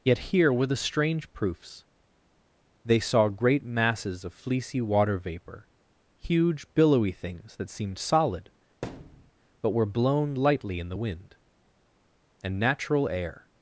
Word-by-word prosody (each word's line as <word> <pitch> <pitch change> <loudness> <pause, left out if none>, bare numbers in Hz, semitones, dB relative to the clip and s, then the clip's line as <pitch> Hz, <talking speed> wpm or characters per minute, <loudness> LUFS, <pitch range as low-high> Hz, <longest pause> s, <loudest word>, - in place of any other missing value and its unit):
Yet 125 -2 +4
here 175 -6 +3
were 130 +2 +1
the 140 - 0
strange 155 +5 -1
proofs! 90 -5 -7 1.0
They 115 0 +4
saw 110 -1 +3
great 125 +7 +2
masses 115 -5 -1
of 90 - -10
fleecy 130 - -4
water 105 -3 +2
vapor, 90 -1 -12 0.5
huge 170 -3 0
billowy 140 -11 +5
things 90 +4 -12
that - - -8
seemed 100 -3 -8
solid, 160 -3 +1 1.1
but - - 0
were 115 -1 +2
blown 135 +7 0
lightly 130 -9 +1
in 85 0 -8
the 90 - -8
wind. 100 -4 -8 1.1
And 95 0 -5
natural 140 +4 +1
air! 90 -3 -7
115 Hz, 130 wpm, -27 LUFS, 95-140 Hz, 1.1 s, billowy